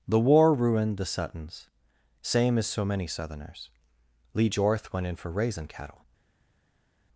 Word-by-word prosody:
"The 110 - +3
war 155 +6 +7
ruined 110 -5 0
the 95 - -4
Suttons, 80 -2 -8 0.5
same 120 0 +2
as 110 -2 0
so 105 - -2
many 100 -2 -3
Southerners. 75 -1 -10 0.6
Lee 110 0 +2
Jorth 105 +1 -1
went 90 -1 -4
in 90 - -5
for 85 +1 -10
raisin' 100 -5 -3
cattle. - - -16
105 Hz, 145 wpm, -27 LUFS, 90-115 Hz, 0.6 s, war